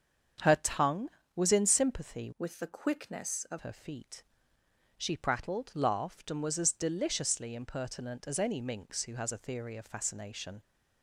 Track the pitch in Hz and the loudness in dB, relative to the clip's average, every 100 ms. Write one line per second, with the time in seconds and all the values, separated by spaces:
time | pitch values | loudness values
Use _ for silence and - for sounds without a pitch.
0 | _ _ _ - 151 156 - - 143 165 | _ _ _ 2 6 6 4 4 4 4
1 | 269 _ _ - 180 208 202 - 269 - | -4 _ _ 0 6 6 6 6 6 2
2 | - 120 117 - 170 - 165 - 285 285 | -8 -8 -8 -4 -6 -4 -10 -2 -2 -2
3 | - - - - - 165 - - - 139 | -6 -8 -6 -6 -6 -8 -10 -10 -10 -12
4 | - - _ _ _ _ _ _ _ _ | -12 -18 _ _ _ _ _ _ _ _
5 | - 160 - 120 - 202 262 151 131 104 | -4 0 0 0 -2 -6 -4 2 2 4
6 | 160 - - 151 151 160 165 - 160 170 | -2 -8 -6 -2 0 2 2 2 0 2
7 | 320 - 147 - 117 117 123 135 127 - | 0 0 0 0 -2 -6 -6 -6 -6 -6
8 | 123 123 - 143 220 165 123 107 - - | -8 -8 -4 0 0 0 -4 -6 -6 -6
9 | - 120 117 113 - 123 117 110 - 107 | -6 -4 -4 -4 -6 -6 -6 -10 -10 -6
10 | - 104 104 107 - 101 _ _ _ _ | -6 -6 -10 -8 -10 -12 _ _ _ _